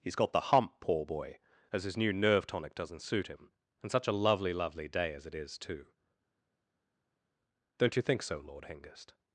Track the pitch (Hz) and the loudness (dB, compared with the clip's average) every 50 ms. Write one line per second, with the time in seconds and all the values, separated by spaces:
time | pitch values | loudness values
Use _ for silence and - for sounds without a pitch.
0 | _ 92 - - 113 - - 85 - - - 131 113 - _ _ - - 85 78 | _ -4 0 0 0 2 2 0 4 6 6 6 6 4 _ _ 0 0 0 0
1 | 78 78 82 76 69 67 69 - _ _ _ _ _ _ - 98 92 101 95 113 | 0 -4 -6 -6 -6 -8 -12 -18 _ _ _ _ _ _ -4 -4 -4 -4 -2 0
2 | 113 107 98 95 101 107 104 98 - - - 90 76 76 _ - 87 80 85 76 | 0 0 2 4 6 6 6 6 4 0 -6 -6 -6 -8 _ -10 -10 -8 -10 -14
3 | - - 120 104 90 - 78 - - - _ _ _ _ _ _ - 104 - 127 | -6 -2 -2 -2 -2 -4 -12 -16 -16 -20 _ _ _ _ _ _ -6 -2 -2 0
4 | - - 104 101 104 107 107 92 98 90 87 90 87 82 78 82 76 73 - 90 | 2 2 0 4 6 4 4 4 2 -2 0 0 -2 -4 -4 -8 -10 -4 -2 -2
5 | 87 80 73 71 71 80 78 78 76 69 - - - - 85 71 69 _ _ _ | -2 -2 -4 -8 -10 -10 -8 -8 -8 -8 -12 -12 -10 -10 -10 -10 -10 _ _ _
6 | _ _ _ _ _ _ _ _ _ _ _ _ _ _ _ _ _ _ _ _ | _ _ _ _ _ _ _ _ _ _ _ _ _ _ _ _ _ _ _ _
7 | _ _ _ _ _ _ _ _ _ _ _ _ _ _ _ - 123 117 - 127 | _ _ _ _ _ _ _ _ _ _ _ _ _ _ _ 2 2 2 4 2
8 | - - 135 104 - - 85 73 71 73 69 73 - - 80 71 73 - - - | 2 2 0 0 -2 -6 -8 -8 -8 -14 -16 -16 -14 -14 -16 -16 -16 -20 -20 -20
9 | - - _ _ _ _ | -20 -20 _ _ _ _